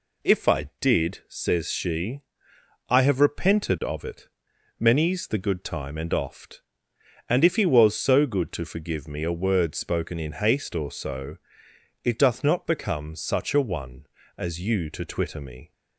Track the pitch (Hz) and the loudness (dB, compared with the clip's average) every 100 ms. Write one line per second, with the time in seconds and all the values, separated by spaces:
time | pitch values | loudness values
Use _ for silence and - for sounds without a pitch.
0 | _ _ - 214 - 85 71 _ 135 98 | _ _ 2 4 4 0 -2 _ 2 4
1 | 82 - _ - - 87 78 - 90 82 | 2 -2 _ -6 0 0 0 -4 -2 -2
2 | 90 143 _ _ _ _ _ _ _ 127 | -4 -6 _ _ _ _ _ _ _ 2
3 | 131 131 143 - 190 208 - 87 64 76 | 4 4 2 4 2 2 2 -2 -2 -4
4 | 69 - _ _ _ _ _ _ 113 131 | -8 -12 _ _ _ _ _ _ 4 4
5 | 170 185 - 104 101 92 - 80 69 78 | 2 -2 -4 -2 0 -2 -4 -6 -4 -4
6 | 82 85 69 - - - _ _ _ _ | -2 -2 -2 -10 -20 -20 _ _ _ _
7 | _ - _ 127 165 - 190 127 107 - | _ -20 _ 2 4 2 4 6 6 4
8 | - 131 147 101 80 - 82 85 80 78 | 2 2 4 0 -2 -4 -6 -6 -4 -6
9 | 69 73 80 85 95 95 85 - - 85 | -4 -4 -2 -2 2 2 2 -2 -4 -2
10 | 80 82 78 73 107 139 - 85 71 - | -2 -4 -6 -2 0 0 -2 -4 -4 -6
11 | 73 67 67 85 _ _ - _ _ _ | -8 -6 -8 -12 _ _ -20 _ _ _
12 | 123 117 135 - 143 175 - 165 - 76 | -4 2 2 2 -2 -2 -2 -4 -2 -4
13 | 76 80 - 95 - 143 127 80 65 64 | -6 -10 -4 -4 0 -2 0 -4 -6 -14
14 | 69 _ _ - 90 82 95 107 78 - | -20 _ _ -6 -6 -4 -2 -2 -2 -6
15 | 87 - 87 78 67 62 71 _ _ | -8 -4 -4 -4 -10 -14 -18 _ _